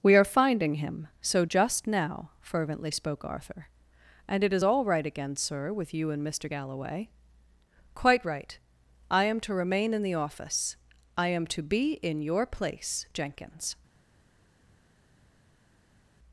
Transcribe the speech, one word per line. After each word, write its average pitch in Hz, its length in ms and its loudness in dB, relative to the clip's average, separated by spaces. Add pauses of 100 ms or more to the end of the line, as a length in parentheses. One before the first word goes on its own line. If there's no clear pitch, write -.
"We 202 120 10
are 202 100 10
finding 214 500 2
Him 160 320 -6 (140)
so, 180 240 2
just 190 460 2
now," 170 420 -2 (100)
fervently 156 500 -4
spoke - 340 -6
Arthur. - 420 -10 (640)
"And 196 160 2
it 196 80 2
is 190 120 2
all 240 220 4
right 165 220 2
again, 139 320 -6
sir, 147 340 -4
with 190 220 -6
you 160 160 -2
and 147 120 -4
Mister 151 280 -6
Galloway?" 143 640 -8 (840)
"Quite 247 320 4
right. 151 320 -6 (540)
I 190 140 6
am 220 160 0
to 214 120 -6
remain 190 400 0
in 214 80 0
the 190 140 0
office. - 600 -4 (380)
I 175 120 2
am 170 220 2
to - 120 -4
be 226 400 0
in 156 220 -2
your 180 240 0
place, - 680 -6
Jenkins." - 640 -8 (2500)